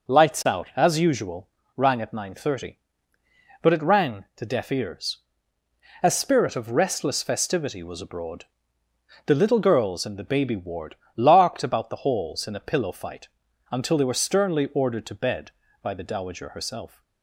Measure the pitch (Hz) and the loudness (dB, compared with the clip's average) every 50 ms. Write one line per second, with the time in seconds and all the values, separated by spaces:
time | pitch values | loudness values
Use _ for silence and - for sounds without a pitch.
0 | _ - 127 147 160 147 - - - 135 101 90 - - _ 127 143 175 156 156 | _ 4 6 6 6 6 4 -2 -2 -2 -2 -2 -6 -8 _ 2 2 4 4 4
1 | 170 170 143 - 110 92 85 90 101 _ _ _ _ _ _ - 131 135 127 120 | 2 2 2 0 -4 -8 -8 -10 -12 _ _ _ _ _ _ 0 2 2 2 0
2 | 110 - - 110 101 95 92 - - 151 139 120 - - - _ _ _ _ _ | -4 -6 -8 -10 -10 -10 -12 -4 -4 -4 -4 -2 -6 -14 -14 _ _ _ _ _
3 | _ _ _ _ _ _ _ _ _ _ - _ - 165 170 165 151 160 202 208 | _ _ _ _ _ _ _ _ _ _ -20 _ 2 2 4 4 2 2 4 4
4 | 180 131 107 98 92 _ _ - 120 107 127 113 - - 139 131 113 87 73 _ | 4 0 -4 -8 -14 _ _ -12 -6 -4 -4 -4 -2 -2 -2 -2 -2 -4 -8 _
5 | - - - _ _ _ _ _ _ _ _ _ _ _ _ _ _ - - - | -10 -10 -10 _ _ _ _ _ _ _ _ _ _ _ _ _ _ -20 -8 0
6 | - 180 - - - - 277 247 185 131 - 135 113 110 117 143 190 - - - | 0 0 0 0 -2 2 2 2 2 2 -2 -6 -6 -2 0 0 0 0 -2 -4
7 | - 143 120 - - - 123 - - - - 175 151 123 - 95 85 85 87 82 | -4 -4 -4 -4 -2 -2 -2 -2 0 -2 -2 -2 -2 -4 -8 -8 -10 -10 -10 -12
8 | 98 - - 87 85 82 85 85 - _ _ _ _ _ _ _ _ _ _ _ | -12 -10 -8 -8 -8 -8 -10 -12 -16 _ _ _ _ _ _ _ _ _ _ _
9 | _ _ - - _ - 147 135 190 214 254 226 - 196 175 131 110 95 90 82 | _ _ -20 -12 _ 2 4 4 4 2 2 4 4 4 4 4 2 0 -4 -6
10 | - 113 101 95 98 _ 135 139 143 123 117 95 90 90 82 85 78 76 - _ | -8 -8 -8 -10 -6 _ -2 -2 0 0 -4 -6 -6 -8 -10 -10 -10 -12 -16 _
11 | _ _ _ - 117 147 165 190 180 170 - - - 127 131 113 - - - - | _ _ _ 2 6 8 8 8 8 4 0 -4 -4 -2 -2 -4 -4 -6 -12 -4
12 | - 143 127 104 85 78 - - - 107 101 98 _ - - 147 107 90 - - | -2 -2 0 0 -4 -6 -8 -10 -10 -8 -10 -10 _ -2 -2 -2 -2 -4 -8 -8
13 | - 85 - 147 - _ _ _ _ _ _ _ _ _ - 127 120 - 165 147 | -12 -12 -12 -14 -20 _ _ _ _ _ _ _ _ _ -6 -6 0 0 2 2
14 | 139 127 120 - - - - 196 202 190 165 151 139 139 - 147 135 127 117 110 | 2 0 0 -2 -2 0 2 2 2 2 0 0 -2 0 0 0 0 0 -2 -4
15 | - - 107 - - 127 107 76 - - _ _ _ _ _ _ - 107 98 - | -8 -10 -8 -4 -2 -2 -2 -4 -8 -16 _ _ _ _ _ _ -8 -8 -6 -6
16 | 90 - 107 98 92 92 87 - - - - 82 - - 123 117 92 - - _ | -8 -8 -6 -6 -6 -8 -10 -10 -12 -12 -10 -10 -10 -10 -10 -10 -12 -14 -18 _
17 | _ _ _ _ | _ _ _ _